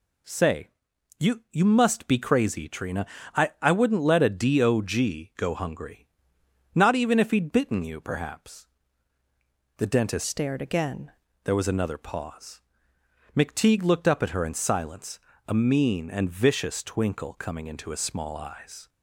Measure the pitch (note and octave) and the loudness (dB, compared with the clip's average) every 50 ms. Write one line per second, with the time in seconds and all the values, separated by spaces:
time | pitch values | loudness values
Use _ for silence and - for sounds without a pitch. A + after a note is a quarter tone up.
0 | _ _ _ _ _ - - - F3 D3+ G2 D2 - _ _ _ _ _ _ _ | _ _ _ _ _ -12 0 2 2 2 2 0 -6 _ _ _ _ _ _ _
1 | _ _ _ _ D3+ G#3 A#3+ A3 _ _ - D3+ F3+ G#3 G#3+ A#3 A#3+ A3 - - | _ _ _ _ 0 0 0 -2 _ _ -2 2 4 4 6 6 4 4 2 -4
2 | - - C3 B2 - - D3 B2+ A2+ G2+ - - D#2 - - - G2 F2+ F2+ G2 | 0 0 0 0 2 2 2 2 2 0 -2 -6 -10 -12 -10 -10 -8 -4 -4 -4
3 | G2 - - - - - - - D#3 - _ _ - D3 E3+ G3+ B3 A#3 A3 F3+ | -4 -6 -10 -20 -20 -6 0 0 0 0 _ _ 2 2 4 4 2 2 2 2
4 | C#3+ D3+ E3 E3+ D3 A2 G2 F#2 A2+ B2+ C#3+ C#3+ A#2+ A#2 A#2+ A2 G2+ F#2 G2 A#2 | 4 4 4 6 4 2 2 0 0 2 4 4 4 4 4 2 0 0 0 0
5 | B2+ A2 E2 D#2 D#2+ _ _ - F#2+ F2 D#2+ - F#2 E2+ D#2+ - D2+ C#2+ - _ | 0 0 -2 -6 -12 _ _ -4 -4 -4 -2 -4 -6 -8 -6 -10 -12 -14 -14 _
6 | _ _ _ _ _ _ _ _ _ _ _ _ _ _ _ F3+ G3 A3 B3 B3+ | _ _ _ _ _ _ _ _ _ _ _ _ _ _ _ 4 4 4 4 2
7 | B3 A3+ A#3 A3+ G#3 A3 A3+ G#3+ E3+ D3 - A#3+ C#4 _ A2 F#2+ E2 D#2+ D#2+ D2+ | 0 2 4 2 4 4 2 0 0 2 0 0 0 _ -4 -4 -4 -4 -8 -10
8 | _ - E2 D#2+ E2 D#2 D2+ - _ - - - - _ _ _ _ _ _ _ | _ -8 -6 -6 -6 -8 -10 -14 _ -20 -20 -20 -20 _ _ _ _ _ _ _
9 | _ _ _ _ _ _ _ _ _ _ _ _ _ _ _ - G#2+ G2+ C3 B2 | _ _ _ _ _ _ _ _ _ _ _ _ _ _ _ -6 -4 0 2 0
10 | A#2 G2 - E2 - - - - D3+ C#3 C3+ - D3 C3+ - E3+ D#3 C#3 B2+ - | 2 0 -2 -4 -4 -4 -4 -4 -4 -4 -4 -6 -6 -4 -2 -2 -2 -2 -6 -10
11 | C#3+ D3 _ _ _ _ _ _ _ - G2 G2+ F2+ G2 F#2+ F#2+ F2+ D#2+ D2+ - | -14 -16 _ _ _ _ _ _ _ -2 0 0 0 0 0 -2 -2 -4 -6 -10
12 | - - - E2 D2 D2+ - - - - - _ _ _ _ _ _ _ _ _ | -10 -10 -10 -10 -10 -10 -14 -18 -20 -20 -20 _ _ _ _ _ _ _ _ _
13 | _ _ _ _ _ _ _ D3+ D3 D3 _ - - A3 A3 G3+ F3+ F3 F3 E3 | _ _ _ _ _ _ _ 0 0 0 _ 2 4 4 4 4 4 2 2 4
14 | - E3+ D3 - A#2+ F#2 - F#2+ E2+ D#2+ D#2+ - - - A2 F2+ E2 D2+ D2+ - | 4 2 2 2 -2 -4 -2 -4 -4 -2 -4 -4 -2 0 0 0 -2 -6 -12 -14
15 | - - - _ _ _ _ _ _ - G#2+ A2 A#2 B2 C3+ C#3+ C#3+ B2 G2+ E2+ | -14 -16 -16 _ _ _ _ _ _ -2 0 2 2 4 4 4 4 2 0 -2
16 | D#2+ E2+ F#2 G2+ G2 F2+ E2+ F#2 A2 C#3 C#3 - - D2+ - - - - - A#2 | -4 -6 -4 -2 -2 -2 -2 2 2 2 2 2 -6 -6 -6 -8 -12 -6 -2 -2
17 | A2 G#2 F#2+ - - - - _ - F#2 E2+ D#2+ D#2+ D#2 D#2 D#2 - D#2+ D#2 - | -2 -2 -2 -6 -10 -12 -10 _ -8 -8 -8 -6 -8 -10 -10 -10 -10 -10 -8 -6
18 | - - - E2+ D#2 D2+ D#2 D2+ D2 C#2+ - - - - - - - _ _ _ | -8 -6 -6 -8 -8 -8 -10 -10 -12 -12 -14 -16 -18 -20 -20 -20 -20 _ _ _